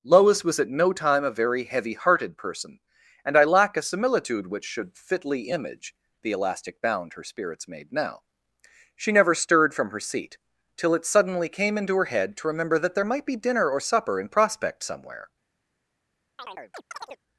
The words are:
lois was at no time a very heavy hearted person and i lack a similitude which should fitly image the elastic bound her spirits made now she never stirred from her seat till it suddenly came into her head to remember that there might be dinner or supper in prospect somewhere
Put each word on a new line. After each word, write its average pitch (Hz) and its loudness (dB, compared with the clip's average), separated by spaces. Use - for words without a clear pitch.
lois 196 6
was 165 0
at 127 0
no 165 2
time 143 2
a 139 -2
very 117 0
heavy 113 -4
hearted 123 0
person 82 -12
and 143 2
i 147 10
lack 185 4
a 156 -2
similitude 180 -2
which 98 -6
should 95 -10
fitly 139 -4
image 117 -8
the 110 -2
elastic 95 -4
bound 95 -2
her 82 -16
spirits 85 -10
made 76 -18
now 127 -6
she - -4
never 185 6
stirred 156 4
from 110 -2
her 104 -8
seat - -8
till 165 2
it 165 -2
suddenly 185 2
came 208 -2
into 196 -2
her 185 2
head 101 -2
to - -8
remember 160 0
that 175 -2
there 202 0
might 254 -4
be 269 -4
dinner 226 0
or 139 0
supper 104 0
in 101 -8
prospect - 0
somewhere 64 -12